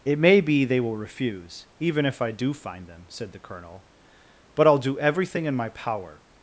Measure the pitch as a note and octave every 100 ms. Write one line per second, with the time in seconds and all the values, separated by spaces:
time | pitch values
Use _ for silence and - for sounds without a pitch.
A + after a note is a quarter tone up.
0 | C#3 D3 E3+ G3+ D3+ C#3+ B2+ B2+ A#2 G#2+
1 | G#2+ - B2+ G2 E2+ - - _ E3+ D3+
2 | C#3 - A#2 A2 C3 C#3 G2 F2+ E2+ E2+
3 | F2 - G#2+ F#2 - F#2 E2+ F#2 _ _
4 | _ _ _ _ _ - D#3 C#3+ C3 C#3
5 | D3 D#3+ F3+ F3 D#3 C3 A2+ - A#2+ G#2+
6 | F2+ D2+ _ _